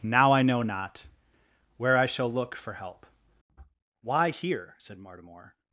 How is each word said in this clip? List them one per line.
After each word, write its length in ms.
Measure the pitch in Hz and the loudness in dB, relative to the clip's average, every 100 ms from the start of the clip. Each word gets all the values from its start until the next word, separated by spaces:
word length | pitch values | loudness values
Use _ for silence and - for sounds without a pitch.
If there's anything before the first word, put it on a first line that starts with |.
Now 280 | 110 123 135 | 4 6 6
I 100 | 135 | 6
know 200 | 127 123 | 4 2
not, 440 | 113 95 95 - - _ _ _ _ _ _ _ | -2 -6 -10 -14 -20 _ _ _ _ _ _ _
where 200 | 127 127 | 2 2
I 80 | |
shall 260 | 131 - 123 | 2 -2 -2
look 240 | 120 123 | -2 -6
for 180 | - - | -10 -14
help." 340 | 98 92 - - _ _ _ _ - - _ _ _ | -12 -14 -16 -20 _ _ _ _ -20 -20 _ _ _
"Why 300 | 110 147 170 | -4 0 0
here?" 460 | - 180 135 90 _ | -2 -6 -6 -8 _
said 200 | - 95 | -20 -18
Martimor. 560 | 95 90 85 87 107 _ _ | -20 -20 -20 -20 -20 _ _